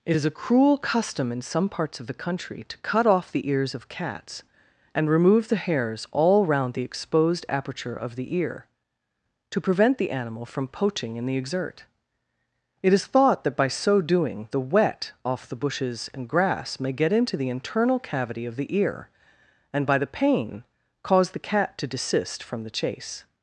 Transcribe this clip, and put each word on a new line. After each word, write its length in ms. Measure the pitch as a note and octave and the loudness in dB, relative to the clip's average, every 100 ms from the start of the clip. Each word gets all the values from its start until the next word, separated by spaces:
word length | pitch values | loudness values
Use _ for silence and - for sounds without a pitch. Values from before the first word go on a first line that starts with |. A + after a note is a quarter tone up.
It 140 | - | 0
is 100 | D#3 | 0
a 60 | D3+ | 0
cruel 460 | - - A#3+ C#4+ C#4+ | -4 2 6 6 4
custom 560 | - A#3 - - B2 | 2 -2 -2 -4 -2
in 80 | A#2+ | -4
some 260 | - E3 G3 | -2 -2 -2
parts 320 | - D#3 - | -2 -6 -6
of 80 | A#2 | -10
the 60 | |
country 500 | - F3+ F3+ - - - | -8 -6 -6 -6 -12 -12
to 80 | - | -10
cut 280 | - A3 | -2 2
off 280 | A3+ F#3 - | 4 4 2
the 160 | D3 - | -4 0
ears 260 | C#3 C3+ | 0 -2
of 140 | A#2 - | -6 -12
Cats 540 | - E3 F#2 - - _ _ _ _ _ | -8 -8 -8 -12 -16 _ _ _ _ _
and 140 | - D#3 | -2 2
remove 400 | D#3+ F3 A3 A3 | 6 6 6 4
the 80 | G#3 | -2
hairs 500 | - D3+ A#2 A2 - | 0 0 0 -6 -4
all 320 | - E3 G3+ | 2 6 6
round 280 | F3+ C#3+ B2+ | 4 2 0
the 120 | B2 | -4
exposed 600 | B2 - - D#3+ E3 F3 - | -6 -8 0 2 2 0 -2
aperture 480 | C#3 C#3 C3 B2 A#2 | -4 -4 -8 -8 -8
of 180 | A#2+ | -8
the 180 | A#2+ B2+ | -8 -4
ear, 340 | F3 D3 - - _ _ _ _ _ _ _ _ | -2 -2 -6 -16 _ _ _ _ _ _ _ _
to 80 | F#3+ | -4
prevent 380 | F#3+ F3+ A3+ C4+ | 0 4 4 2
the 140 | G3+ | -2
animal 340 | C3 A#2 A2+ | -4 -6 -8
from 240 | A#2 - C3 | -8 -6 -6
poaching 480 | - G3+ - A2+ A#2 | -2 -2 -2 -8 -6
in 80 | |
the 100 | B2 | -2
exert. 480 | C3+ C3 F3+ E3 - - _ _ _ _ _ _ _ _ _ | -4 -4 -6 -6 -12 -20 _ _ _ _ _ _ _ _ _
It 120 | F#3+ | 4
is 140 | F#3+ - | 4 4
thought 360 | C4 C4+ F#3 | 4 6 4
that 140 | D3 C3 | 0 0
by 100 | C3+ | 0
so 340 | - - G3+ | 0 2 2
doing, 460 | D#3 F3+ C#3 F#2+ A2 | 4 2 2 -4 -4
the 100 | C#3 | -4
wet 500 | C3 F#3+ E3+ - - _ | 2 2 2 0 -14 _
off 240 | B2+ B2+ - | -4 -4 -6
the 80 | A#2+ | -6
bushes 520 | C#3+ - C3 A#2 - | -4 -2 -6 -6 -10
and 140 | C#3 A#2+ | -10 -2
grass 500 | D#3+ F#3 B2 - - | 0 2 -2 -6 -6
may 140 | C3 | -6
get 180 | C3 D#3 | 0 2
into 240 | G#3+ A#3+ | 2 0
the 140 | D#3+ C3 | -2 -2
internal 500 | B2+ - A3 A#3+ B3+ | -4 -4 0 0 0
cavity 460 | - C#3 A#2+ A#2 | -2 -4 -4 -4
of 100 | A#2+ | -6
the 180 | A#2 C#3+ | -6 -2
ear, 360 | G3 E3+ - - _ _ _ _ _ _ | 0 0 -2 -14 _ _ _ _ _ _
and 120 | C#3+ | -2
by 140 | C#3+ C#3 | 2 0
the 80 | C3+ | 0
pain 560 | - C#4 A#3 G#2 G2 - _ _ _ | 0 2 2 -2 -10 -16 _ _ _
cause 280 | - F#3+ F3+ | 2 4 4
the 100 | F#3+ | -4
Cat 360 | - G#3 F#3+ - | -2 -2 -2 -6
to 120 | C3 | -8
desist 520 | B2+ - D#3+ F2+ - | -6 -2 -2 -2 -12
from 220 | - A#2 | -10 -8
the 80 | A2 | -8
chase. 540 | - C#3+ G#2+ - - _ _ | -4 -6 -6 -12 -16 _ _